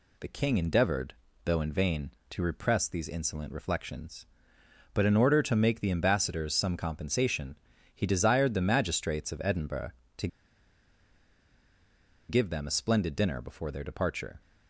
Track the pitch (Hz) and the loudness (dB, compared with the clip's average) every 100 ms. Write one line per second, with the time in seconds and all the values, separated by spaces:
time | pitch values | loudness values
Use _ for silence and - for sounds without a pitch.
0 | _ _ - - 143 110 82 110 110 67 | _ _ -12 -4 0 2 4 4 4 0
1 | 67 - _ _ - 82 78 76 95 78 | -4 -12 _ _ 0 2 2 0 0 0
2 | 69 _ _ - 87 80 - 110 - 85 | -6 _ _ -2 -2 0 0 0 0 -4
3 | 78 85 82 76 73 76 - 85 - - | -6 -6 -6 -6 -8 -8 -4 -4 -4 -10
4 | 76 - - _ _ _ _ - - - | -12 -16 -20 _ _ _ _ -20 -4 2
5 | 101 104 127 151 - 110 110 113 101 87 | 4 6 6 4 4 2 2 2 -2 2
6 | 92 101 - 85 78 - 95 87 82 78 | 2 2 0 -4 -2 -2 0 -2 -4 -6
7 | 76 - 127 - 69 - _ _ _ _ | -4 0 0 -2 -6 -12 _ _ _ _
8 | 92 95 107 127 139 98 90 127 92 76 | 0 4 4 4 2 2 2 2 2 -2
9 | - 76 - 73 92 92 76 69 60 - | -2 -4 -4 -4 -2 -2 -2 -6 -8 -12
10 | _ - 92 _ _ _ _ _ _ _ | _ -8 -8 _ _ _ _ _ _ _
11 | _ _ _ _ _ _ _ _ _ _ | _ _ _ _ _ _ _ _ _ _
12 | _ _ - 120 101 78 73 - - 113 | _ _ 0 0 2 -4 -4 -4 0 2
13 | 85 71 101 65 60 - 78 71 71 - | 0 0 -2 -2 -8 -8 -6 -6 -8 -2
14 | 90 - 50 - _ _ | -2 -2 -12 -14 _ _